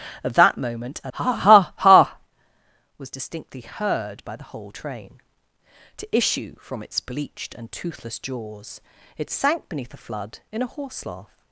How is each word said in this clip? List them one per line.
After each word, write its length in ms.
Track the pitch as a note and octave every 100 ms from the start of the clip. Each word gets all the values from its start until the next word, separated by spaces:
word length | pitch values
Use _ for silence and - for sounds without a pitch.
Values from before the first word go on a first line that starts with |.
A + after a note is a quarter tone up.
| - -
At 100 | C3+
that 240 | B2 F#3 -
moment 420 | B2+ A#2 A#2+ -
a' 80 | C3+
Ha! 200 | - E3+
ha! 400 | A3 D3 G#3 F3 -
ha!' 420 | G3 F#3 C#3+ - _ _ _ _ _ _ _ _
was 100 | C3+
distinctly 520 | C3 - E3 - B2+
heard 640 | - - G#3 C#3+ G#2 G#2
by 120 | - A2
the 60 |
whole 280 | C#3 A#2 G2+
train 500 | - D3 A#2+ G#2+ - _ _ _ _ _ - - -
to 100 | -
issue 400 | A#3+ - - G#2 -
from 240 | - A#2+
its 180 | G#2 -
bleached 540 | - B2+ D3 - -
and 160 | - A2+
toothless 480 | - E3+ - A#2 -
jaws: 600 | - B2+ A2 G#2 G#2 - _ - - -
it 140 | D3+
sank 380 | - C4+ E4 _
beneath 200 | D3+ B2
the 80 | -
flood 440 | - G#2+ G#2 - _
in 100 | A3
a 60 | B3
horse 400 | - C4+ - -
laugh. 260 | F#2 - _ _